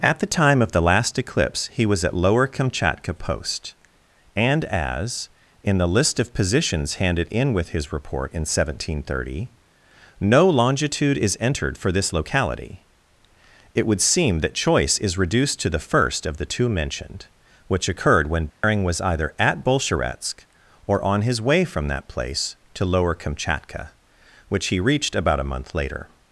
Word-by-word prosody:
At 155 - +5
the 210 - -1
time 145 - +5
of 110 - -2
the 85 - +3
last 105 +9 +3
eclipse 130 - -1
he 115 - 0
was 100 -4 +1
at 90 - -1
Lower 100 +9 +4
Kamchatka 130 -2 -2
post, - - -6 0.6
and 135 +9 +2
as, 105 - -4 0.3
in 100 -1 +1
the 90 -1 +2
list 85 - +3
of - - -2
positions 90 - 0
handed 85 0 0
in 125 +5 0
with 85 -2 -2
his 75 -4 -6
Report - - -7
in 80 -2 -5
seventeen 75 -1 -2
thirty, 65 - -6 0.7
no 125 - +6
longitude 140 +1 +2
is 100 -5 +1
entered 125 +5 -1
for 95 - -2
this 95 +1 0
locality, 75 -3 -2 0.9
it - - +1
would 105 -3 +2
seem 100 - +4
that - - -1
choice - - +3
is 95 -4 -2
reduced 120 +10 +1
to - - 0
the - - -2
first - - +1
of - - -7
the - - -6
two 125 0 0
mentioned; 80 -11 -5 0.4
which - - -1
occurred 75 - +3
when 80 -1 -1
Bering 105 +4 0
was 85 -1 -1
either 80 -5 -2
at - - +2
Bolsheretsk 130 +1 -1 0.4
or 100 -1 +1
on 100 +2 +1
his 120 0 0
way 150 +9 +4
from 80 - -4
that 70 -1 -5
place - - -4 0.2
to 100 - -2
Lower 90 -2 +1
Kamchatka, 75 - -6 0.6
which - - -1
he 95 - 0
reached 140 +9 +1
about 75 - +1
a 70 0 -5
month 65 -1 -9
later. 70 -2 -5
100 Hz, 170 wpm, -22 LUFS, 85-125 Hz, 0.9 s, no